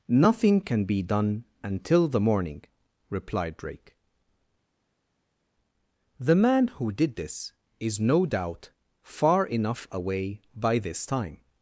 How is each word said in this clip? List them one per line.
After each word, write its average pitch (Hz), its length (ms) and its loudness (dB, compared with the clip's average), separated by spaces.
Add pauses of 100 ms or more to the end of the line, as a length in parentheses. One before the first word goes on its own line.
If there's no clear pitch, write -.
"Nothing 202 540 4
can 110 240 -2
be 98 180 0
done 104 420 -2 (160)
until 156 460 0
the 123 120 0
morning," 95 440 0 (480)
replied 90 440 -4
Drake. - 400 -14 (2250)
"The 139 160 4
man 247 320 4
who 113 240 -4
did 131 240 -2
this - 380 -10 (260)
is 107 220 -4
no 147 240 4
doubt 92 460 -6 (300)
far 180 460 0
enough 113 460 -4
away 95 480 -4 (160)
by 113 200 0
this 95 300 -6
time." 110 360 -6 (200)